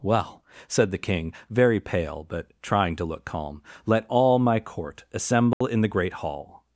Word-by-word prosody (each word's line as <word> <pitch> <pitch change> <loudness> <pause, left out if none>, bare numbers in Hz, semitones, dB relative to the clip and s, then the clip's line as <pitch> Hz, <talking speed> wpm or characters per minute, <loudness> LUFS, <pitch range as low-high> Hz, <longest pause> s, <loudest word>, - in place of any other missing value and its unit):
"Well," - - -1 0.2
said - - +3
the - - -4
king, 80 -3 -3 0.2
very 120 -2 +5
pale, 80 -5 -4
but 85 -1 -8 0.2
trying 95 -5 +1
to 85 - -4
look 80 -1 -8
calm, 75 -1 -8 0.2
"let 110 0 +2
all 125 +1 +5
my 120 -3 +3
court 110 - -11
assemble 120 +1 +2
in 115 -4 0
the 110 -2 +1
great 95 -2 -2
hall." - - -10
105 Hz, 180 wpm, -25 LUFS, 85-120 Hz, 0.2 s, very